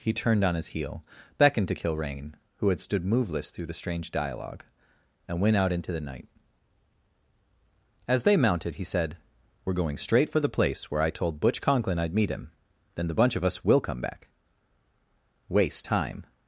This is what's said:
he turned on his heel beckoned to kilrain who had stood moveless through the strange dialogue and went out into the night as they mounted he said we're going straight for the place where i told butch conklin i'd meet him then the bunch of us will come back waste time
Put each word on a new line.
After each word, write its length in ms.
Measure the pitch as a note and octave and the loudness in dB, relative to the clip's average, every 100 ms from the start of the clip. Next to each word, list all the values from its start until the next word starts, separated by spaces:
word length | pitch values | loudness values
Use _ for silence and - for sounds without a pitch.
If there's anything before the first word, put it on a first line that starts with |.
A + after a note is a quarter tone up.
he 120 | A2+ | -2
turned 300 | A2 A#2+ A2 | -2 2 4
on 120 | F#2+ | 4
his 140 | E2+ - | 2 -2
heel 340 | D#2+ C#2+ D2 - - - - | -4 -4 -6 -14 -20 -20 4
beckoned 300 | C#3+ - F#2 | 4 4 0
to 80 | |
kilrain 580 | F#2 E2+ D#2 D2+ C#2 D2 - _ | 0 0 -2 -4 -6 -10 -16 _
who 140 | _ G2+ | _ 0
had 100 | F2+ | 0
stood 260 | - G2+ | 0 -2
moveless 460 | F2+ A#2+ G#2+ D2+ - | 0 0 0 -4 -6
through 160 | - D#2+ | -8 -8
the 140 | E2 | -6
strange 280 | F2 E2+ D#2+ | -6 -6 -4
dialogue 540 | D#2+ D2 A#1 G#1 - - _ _ _ _ _ - | -4 -4 -6 -10 -12 -18 _ _ _ _ _ -6
and 120 | E2+ | 0
went 160 | G#2 | 2
out 160 | G#2+ F#2+ | 4 2
into 200 | F2 - | 0 -2
the 100 | E2 | -6
night 260 | D2 C2 - _ _ _ _ _ _ _ _ _ _ _ _ _ _ _ _ _ - | -6 -10 -16 _ _ _ _ _ _ _ _ _ _ _ _ _ _ _ _ _ -2
as 160 | B2+ | 2
they 120 | G3+ | 4
mounted 400 | G3+ A#2+ F2 F2 | 4 4 2 -2
he 80 | D#2+ | -6
said 340 | F2+ F#2 D#2+ E2+ _ _ _ _ | -2 -2 -2 -6 _ _ _ _
we're 140 | - F2+ | -4 0
going 200 | E2 C#2+ | 0 -2
straight 340 | - A2+ D3+ | 2 2 2
for 80 | D#3 | 0
the 100 | C#3+ | 0
place 400 | - E2 C2 - | 2 0 0 -4
where 140 | D2+ | 0
i 80 | D#2+ | 0
told 280 | - F2 D#2 | 0 -4 2
butch 220 | A2+ - | 0 2
conklin 380 | - C3+ G#2 E2+ | 0 0 0 -2
i'd 160 | E2 | 0
meet 160 | F#2+ G#2+ | 0 0
him 200 | G#1+ A#1 _ _ _ _ | -2 -8 _ _ _ _
then 140 | - E2+ | -6 -2
the 100 | E2 | 2
bunch 160 | B2 | 2
of 80 | F#2 | 2
us 200 | F2 - | 0 0
will 160 | F2+ C3+ | 2 2
come 220 | - B1 | 2 -6
back 260 | - - _ _ _ _ _ _ _ _ _ _ _ _ _ | -6 -8 _ _ _ _ _ _ _ _ _ _ _ _ _
waste 380 | F#2+ E2 - | 2 2 -2
time 420 | - G#2 C2 G1+ - _ | -2 -2 -2 -8 -16 _